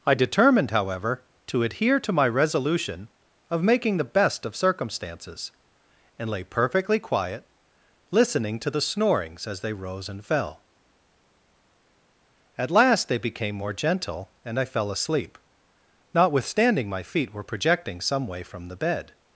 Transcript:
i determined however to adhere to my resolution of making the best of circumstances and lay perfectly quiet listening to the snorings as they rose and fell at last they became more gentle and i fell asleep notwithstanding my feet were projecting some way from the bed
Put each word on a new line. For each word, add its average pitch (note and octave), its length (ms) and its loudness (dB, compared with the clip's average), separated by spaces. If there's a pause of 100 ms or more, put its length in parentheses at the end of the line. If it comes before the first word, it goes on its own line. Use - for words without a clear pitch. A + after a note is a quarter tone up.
i C#3 100 6
determined F#3+ 560 4
however G2+ 560 -2 (200)
to A#2+ 160 2
adhere A#3 360 0
to A3 140 -2
my C#3+ 140 4
resolution C3 800 0 (400)
of E3 140 0
making A3 340 2
the D#3 60 0
best F3 420 0
of G#2+ 100 -6
circumstances G#2 960 -4 (680)
and A2+ 120 -4
lay G2 140 -4
perfectly F#3+ 560 0
quiet G2+ 520 -4 (580)
listening B2 500 2
to D3 120 -4
the D3 100 -2
snorings A2+ 680 0
as G2+ 140 -8
they A2 120 -4
rose F#2+ 360 -8
and G2+ 160 -12
fell A2 400 -2 (1900)
at C3 140 -2
last A#3 380 4
they A#2+ 100 0
became A2 340 -4
more G2+ 200 -6
gentle B2 580 -4 (120)
and A#2 160 -4
i C3 60 0
fell A2 240 -2
asleep A2+ 480 -4 (760)
notwithstanding E3 760 2
my F#2+ 140 -4
feet B2+ 280 -2
were G#2 120 -10
projecting A2 580 -2
some C3+ 260 -2
way F2+ 140 -6
from F2+ 280 -12
the F2+ 80 -10
bed D#3 360 -4 (220)